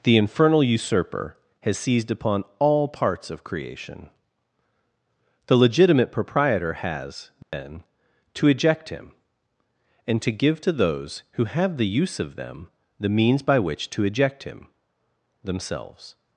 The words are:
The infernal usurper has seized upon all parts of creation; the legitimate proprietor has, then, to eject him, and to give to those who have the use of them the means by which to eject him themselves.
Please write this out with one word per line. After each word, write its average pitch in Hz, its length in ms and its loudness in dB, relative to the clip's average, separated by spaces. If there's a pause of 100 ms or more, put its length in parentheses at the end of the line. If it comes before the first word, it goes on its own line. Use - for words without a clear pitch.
The 113 140 6
infernal 156 460 4
usurper 101 720 -2 (240)
has 104 160 -2
seized 120 320 -2
upon 107 340 -2 (140)
all 147 300 2
parts 107 420 -4
of 82 140 -10
creation; 71 640 -10 (1400)
the 131 100 4
legitimate 127 560 6
proprietor 104 640 -2
has, 71 560 -8 (100)
then, 73 440 -12 (500)
to - 140 2
eject 156 420 2
him, - 220 -14 (960)
and 113 120 0
to 120 120 -2
give 143 320 -2
to 180 100 -2
those 80 600 -4
who 120 120 -4
have 170 320 -2
the 117 120 -2
use 135 300 -2
of 71 200 -8
them 65 320 -14 (280)
the 101 120 -2
means 113 320 2
by 139 180 2
which 80 320 -4
to 107 140 -4
eject 123 400 -2
him - 240 -16 (760)
themselves. - 720 -10 (240)